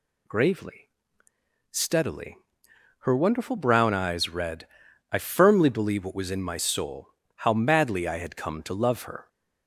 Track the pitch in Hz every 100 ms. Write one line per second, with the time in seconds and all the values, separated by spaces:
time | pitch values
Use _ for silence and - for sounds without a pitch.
0 | _ _ _ 101 151 190 - - _ _
1 | _ _ _ _ _ _ _ - - 165
2 | 156 120 - - _ _ _ _ _ _
3 | - 127 180 240 - 233 131 117 113 98
4 | 92 87 85 85 85 80 - _ - _
5 | _ 101 - - 190 208 151 110 104 101
6 | 92 95 95 95 90 82 - - 78 67
7 | - _ _ _ 117 110 120 156 139 95
8 | 85 82 85 - - 78 - 95 123 117
9 | - - - _ _ _